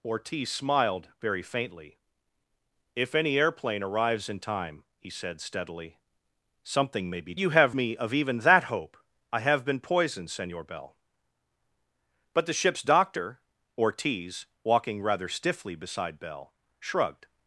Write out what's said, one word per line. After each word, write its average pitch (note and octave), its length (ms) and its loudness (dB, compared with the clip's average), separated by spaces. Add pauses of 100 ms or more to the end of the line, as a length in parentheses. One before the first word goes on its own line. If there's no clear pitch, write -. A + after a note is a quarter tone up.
Ortiz A#2 480 -4
smiled B2 580 0 (100)
very G2 240 -2
faintly. F2 560 -8 (960)
"If B2 180 -2
any D#3 240 2
airplane C#3 460 2
arrives A2 460 0
in G2+ 100 -6
time," F2+ 440 -6 (140)
he F2+ 140 -16
said E2+ 280 -8
steadily, E2+ 600 -8 (640)
"something B2 460 0
may F2 120 -4
be E2 160 -12
you F#3 120 2
have D3 260 6
me A#2+ 200 0
of A#2 180 -4
even C3+ 260 0
that E3 240 8
hope. F#2 340 -6 (340)
I A2+ 100 -2
have C3+ 240 2
been C#3 140 0
poisoned, D3+ 520 -2
Senor F2 320 -8
Bell." D2 340 -14 (1400)
"But E3 140 2
the D#3+ 60 -2
ship's - 280 0
doctor..." D3 600 2 (360)
Ortiz, G#2+ 720 -2 (160)
walking A2 400 2
rather F#2+ 240 0
stiffly G#2 480 -4
beside E2 420 -8
Bell, D2 380 -14 (240)
shrugged. - 480 -2 (180)